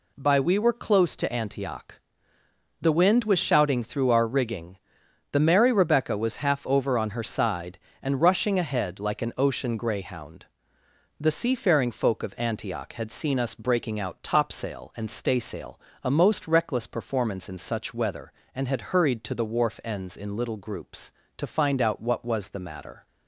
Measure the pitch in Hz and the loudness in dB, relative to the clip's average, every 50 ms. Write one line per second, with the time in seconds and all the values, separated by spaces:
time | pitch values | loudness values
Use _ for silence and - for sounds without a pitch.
0 | _ _ _ - 131 143 143 139 135 165 185 208 208 233 226 _ - - 214 196 | _ _ _ -2 2 4 4 4 4 2 2 4 2 0 0 _ 0 4 4 4
1 | 180 165 - - - - - 120 113 104 - - 98 87 73 62 - - - _ | 4 2 0 -4 -4 -2 -2 -2 -4 -4 -4 -6 -6 -6 -6 -10 -12 -18 -20 _
2 | _ _ _ _ _ _ _ _ _ _ _ _ _ _ _ _ - 165 151 165 | _ _ _ _ _ _ _ _ _ _ _ _ _ _ _ _ 0 2 4 4
3 | 180 196 220 240 214 208 196 - - - 175 151 151 143 135 123 113 - - 143 | 4 4 4 4 4 2 0 0 2 2 4 4 4 4 2 -2 -2 -4 -2 0
4 | 131 127 120 117 117 113 123 135 127 110 113 85 82 87 95 _ _ _ _ _ | 2 4 4 4 4 2 2 0 0 0 -4 -6 -8 -12 -18 _ _ _ _ _
5 | _ _ _ _ _ _ - 143 151 160 170 196 233 262 240 208 180 151 156 135 | _ _ _ _ _ _ 0 2 4 6 6 6 4 4 4 4 4 4 4 2
6 | - - 113 104 110 113 - - 147 143 143 - - - 135 139 127 139 127 117 | 2 0 -2 0 -2 -2 -2 -2 -2 -2 -2 -2 0 0 0 2 2 2 0 0
7 | 110 107 98 117 110 - - - 123 113 95 87 85 90 - _ _ _ _ _ | 0 -2 -4 -6 -6 -4 -2 0 0 0 0 -2 -6 -10 -12 _ _ _ _ _
8 | - 135 139 127 156 175 190 - - 208 196 185 170 123 139 123 104 90 90 98 | -2 -2 0 4 4 4 4 4 0 0 0 0 0 0 0 0 0 -2 -4 -4
9 | 101 104 110 - - 117 - - 139 139 131 - - 123 117 104 117 117 107 101 | -4 -4 -2 -2 -4 -4 0 0 0 0 0 0 -2 -2 -2 -2 -2 -2 -2 -2
10 | 90 - 95 82 76 76 80 80 - _ _ _ _ _ _ _ _ _ _ _ | -4 -8 -10 -12 -12 -12 -16 -20 -20 _ _ _ _ _ _ _ _ _ _ _
11 | _ _ _ _ 143 156 - - - 240 262 - - 196 160 143 127 123 - - | _ _ _ _ 0 0 0 2 -2 -2 -2 2 2 4 4 4 4 0 -2 2
12 | - 123 110 _ - 101 - - 120 117 110 104 - 98 85 71 67 _ - - | 2 2 2 _ -4 -8 -4 -4 -2 -2 -2 -4 -4 -6 -6 -6 -8 _ -6 -6
13 | 113 - - - - 151 135 127 120 117 - - 107 123 123 120 - 113 107 107 | -6 -6 -6 -6 -4 -2 0 0 -2 -2 -6 -6 0 0 0 2 0 -2 -4 -2
14 | 98 92 - _ - - - 151 147 _ - - - 90 73 62 64 - _ - | -4 -4 -6 _ -6 0 0 0 0 _ -6 -8 -6 -6 -6 -10 -12 -12 _ -6
15 | 110 107 - - - 147 131 123 - - - 85 71 62 - _ _ - _ _ | -6 -6 -8 -4 0 0 0 0 -2 -4 -10 -10 -10 -12 -14 _ _ -20 _ _
16 | - 127 139 156 175 208 214 - - 160 160 165 165 - 139 120 - - - 117 | -2 0 4 4 4 4 4 0 0 2 2 2 2 2 -2 -2 -2 -2 -6 -8
17 | - - - 131 123 110 98 95 - - 92 90 - - 117 110 - - - 117 | -6 -2 -2 0 0 0 -2 -4 -6 -8 -10 -10 -4 -4 -4 -4 -4 -6 -4 -2
18 | 117 104 85 80 69 - _ _ _ _ _ 131 135 123 139 127 - - - 185 | -2 -2 -2 -6 -12 -14 _ _ _ _ _ -4 -2 -2 -2 -4 -4 0 2 2
19 | 170 143 123 113 - - 123 107 117 107 113 120 120 110 - - - 117 107 98 | 4 4 0 -2 -4 -6 -2 -2 -2 -2 2 2 0 0 0 -4 -6 -6 -4 -4
20 | 95 90 - - 98 104 101 107 120 120 110 104 95 107 104 87 - _ - - | -4 -8 -8 -8 -8 -6 -4 -4 -4 -4 -4 -8 -6 -6 -6 -6 -8 _ -14 -16
21 | - - _ _ _ _ _ - - - - - 147 143 139 127 120 110 104 - | -16 -16 _ _ _ _ _ -8 -8 -4 -2 0 0 0 2 2 2 0 0 0
22 | 110 117 120 - - 120 117 110 95 - - 95 90 85 76 73 - 57 62 - | -2 -2 -2 -2 0 -2 -2 -2 -2 -6 -8 -8 -8 -8 -10 -10 -12 -14 -16 -18
23 | _ _ _ _ _ | _ _ _ _ _